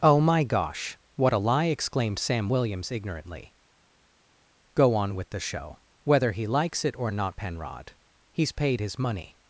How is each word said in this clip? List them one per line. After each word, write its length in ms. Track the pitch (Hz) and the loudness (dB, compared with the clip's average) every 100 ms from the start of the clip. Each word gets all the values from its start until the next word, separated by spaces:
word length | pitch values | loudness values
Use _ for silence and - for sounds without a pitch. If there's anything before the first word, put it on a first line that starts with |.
"Oh, 160 | 156 147 | 8 6
my 240 | 156 165 | 6 4
gosh, 540 | 135 107 78 - - - _ | 4 2 0 -6 -10 -12 _
what 160 | - 131 | 2 4
a 60 | 110 | 4
lie!" 280 | 104 135 | 2 2
exclaimed 520 | 165 147 - 135 113 98 | 2 -2 -2 -2 -2 -2
Sam 320 | - 120 101 | 0 0 2
Williams 420 | 127 120 92 90 | 0 0 -4 -6
ignorantly. 600 | 120 101 82 87 82 - _ _ _ _ _ _ _ _ _ _ _ _ - | -6 -6 -8 -10 -14 -14 _ _ _ _ _ _ _ _ _ _ _ _ 4
"Go 200 | 131 107 | 4 4
on 180 | 101 | 0
with 160 | 95 - | -4 -6
the 120 | 98 | -6
show 360 | - - 73 - _ _ | -6 -8 -10 -16 _ _
whether 300 | - 143 123 | 2 2 2
he 120 | 98 107 | -2 -2
likes 400 | 135 170 - 151 | -2 -2 -4 -4
it 100 | 123 | -4
or 140 | 117 | -4
not, 300 | 101 98 - | -2 -4 -4
Penrod. 560 | 95 82 78 64 - _ _ _ _ | -8 -6 -10 -12 -16 _ _ _ _
He's 220 | - 156 | -4 -4
paid 300 | - 143 120 | -2 -2 0
his 180 | 104 - | -4 -4
money." 380 | 127 101 - _ | -4 -4 -10 _